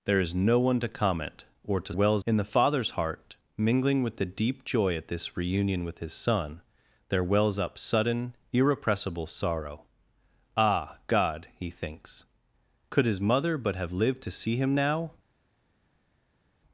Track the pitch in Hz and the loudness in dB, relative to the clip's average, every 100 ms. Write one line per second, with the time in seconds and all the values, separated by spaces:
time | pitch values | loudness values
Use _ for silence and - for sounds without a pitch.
0 | - 98 87 90 101 120 127 123 113 - | 2 2 2 2 2 4 2 0 -2 0
1 | 101 85 76 - - _ - 95 - 92 | 0 0 -4 -10 -20 _ -2 -2 -2 2
2 | 104 107 113 110 95 123 135 143 113 - | 2 2 2 0 2 2 2 0 -2 -2
3 | 82 - _ - _ - 110 127 135 139 | -4 -4 _ -20 _ -2 2 2 2 2
4 | 120 - 90 - 110 131 - 120 98 82 | 0 -2 -6 0 -2 -2 -2 0 2 0
5 | - 85 - - 90 98 101 95 85 - | -4 -6 -6 -4 0 2 0 0 -4 -6
6 | 80 - - 104 76 82 _ _ _ _ | -10 -4 0 0 -2 -10 _ _ _ _
7 | _ 95 90 101 107 98 87 - - 110 | _ 0 4 4 4 0 -4 -6 -2 0
8 | 113 120 120 - _ 123 135 135 - 101 | 0 -2 -4 -10 _ 2 2 2 0 0
9 | 98 85 80 - 92 82 76 76 - _ | -2 -4 -6 -2 -2 -2 -4 -12 -18 _
10 | _ _ _ _ _ - 110 95 76 - | _ _ _ _ _ 0 2 2 -4 -16
11 | - 110 87 80 - _ 87 - 80 78 | 0 2 2 -2 -12 _ -10 -6 -10 -10
12 | - - - _ _ _ _ _ _ - | -16 -18 -20 _ _ _ _ _ _ 2
13 | 120 95 101 131 165 156 110 90 87 90 | 2 2 2 2 2 -2 -2 -2 -4 0
14 | 117 127 - - 113 117 135 139 143 156 | 0 0 -8 -6 -4 0 0 0 0 -2
15 | 165 - _ _ _ _ _ _ _ _ | -6 -14 _ _ _ _ _ _ _ _
16 | _ _ _ _ _ _ _ | _ _ _ _ _ _ _